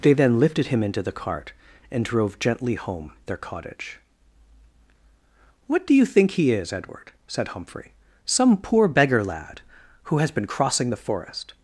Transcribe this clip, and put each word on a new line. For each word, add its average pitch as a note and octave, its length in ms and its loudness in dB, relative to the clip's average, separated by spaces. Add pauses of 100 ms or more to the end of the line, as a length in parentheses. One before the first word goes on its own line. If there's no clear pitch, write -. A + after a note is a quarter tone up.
They D3 120 6
then C3 260 4
lifted D3+ 280 2
him A2+ 160 -2
into G2+ 200 -4
the G2 80 -6
cart, E2 420 -10 (380)
and A#2+ 120 -4
drove G#2+ 360 -2
gently A#2+ 360 -2
home E2 380 -10 (120)
their F#2 120 -6
cottage. - 640 -14 (1700)
"What F4+ 200 -2
do D4 80 4
you C4+ 120 8
think G3 260 4
he C#3 200 0
is, G2 200 -4
Edward?" - 400 -12 (160)
said - 220 -6
Humphrey. - 440 -14 (320)
"Some B3 320 4
poor A3 300 2
beggar C3 360 4
lad, D#2+ 380 -10 (420)
who D3+ 160 -2
has D#3 120 0
been G#2 140 -4
crossing C3 440 -2
the A2 60 -2
forest." - 580 -8 (100)